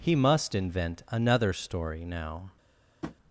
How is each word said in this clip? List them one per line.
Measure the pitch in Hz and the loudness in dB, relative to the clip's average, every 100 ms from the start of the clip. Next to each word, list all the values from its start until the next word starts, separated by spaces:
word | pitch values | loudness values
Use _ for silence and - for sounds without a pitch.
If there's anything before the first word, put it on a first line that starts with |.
He | 170 | 2
must | 156 131 151 - | 4 6 4 2
invent | 104 92 90 85 85 - | -2 0 -2 -2 -6 -6
another | 117 117 120 107 | 0 4 4 2
story | 90 - 90 80 80 | 0 -4 -4 -4 -6
now! | 85 85 78 80 92 _ _ _ _ _ - - _ | -8 -6 -6 -8 -12 _ _ _ _ _ -14 -14 _